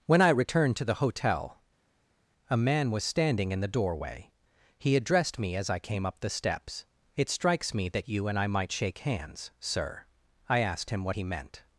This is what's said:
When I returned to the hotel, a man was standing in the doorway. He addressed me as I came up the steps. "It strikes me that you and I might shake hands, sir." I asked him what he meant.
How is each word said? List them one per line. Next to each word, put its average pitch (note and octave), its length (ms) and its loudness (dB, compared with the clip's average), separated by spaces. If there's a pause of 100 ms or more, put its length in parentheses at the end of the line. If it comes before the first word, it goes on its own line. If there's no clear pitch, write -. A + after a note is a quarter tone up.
When E3+ 140 8
I F3+ 80 8
returned C3+ 480 4
to - 80 -4
the G#2+ 100 2
hotel, A2+ 640 0 (880)
a B2+ 80 0
man C3 340 2
was G#2+ 120 -2
standing A#2 480 0
in F#2+ 100 -2
the G2 80 -2
doorway. F2 640 -2 (480)
He C3+ 160 2
addressed D3+ 440 2
me F#2 180 -2
as G2 120 -2
I F#2 120 -2
came F#2+ 260 -4
up - 140 -6
the G#2+ 100 -2
steps. - 560 -4 (300)
"It C#3 120 0
strikes - 460 0
me F#2+ 140 0
that F#2+ 200 -4
you G#2 200 0
and G#2 100 0
I G2+ 80 0
might G2 260 -2
shake - 260 -4
hands, F2+ 600 -6
sir." - 460 -4 (440)
I B2 120 4
asked F#2 300 -2
him G2 120 -2
what F#2+ 140 -2
he G2+ 100 -4
meant. F2 400 -8 (160)